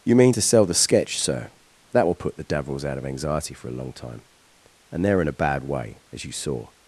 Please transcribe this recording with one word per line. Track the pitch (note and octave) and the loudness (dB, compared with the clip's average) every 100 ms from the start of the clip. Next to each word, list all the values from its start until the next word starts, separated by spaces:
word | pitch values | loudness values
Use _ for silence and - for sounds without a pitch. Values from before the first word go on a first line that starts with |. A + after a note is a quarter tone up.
"You | - | 6
mean | A#2+ B2+ | 8 8
to | A2 | 6
sell | - A2+ | 4 4
the | F#2+ | 4
sketch, | E2+ - A2+ - - | 2 4 2 2 -4
sir? | - C2 A#1 _ _ _ _ | -4 -4 -8 _ _ _ _
That | B2 | 2
will | F2 | 2
put | F2 - - | 0 -6 -8
the | |
Davrils | D2+ D2+ C#2 C#2 | -6 -6 -4 -6
out | C#2+ C2+ | -6 -6
of | |
anxiety | C2+ C2+ D2+ D2+ - | -8 -6 -4 -4 -4
for | C2 C2+ | -12 -12
a | |
long | B1 B1+ | -10 -10
time; | - A#1+ A1+ _ _ _ _ _ _ _ | -12 -16 -16 _ _ _ _ _ _ _
and | E2+ | -2
they're | G2 F#2+ | 2 2
in | D2+ | 0
a | |
bad | C2+ D#2 C#2 | 0 0 0
way, | C2+ C#2 A1 - _ | -4 -6 -6 -16 _
as | - | -14
you | C#2 | -12
saw." | - D#2 B1+ - _ | -8 -6 -8 -10 _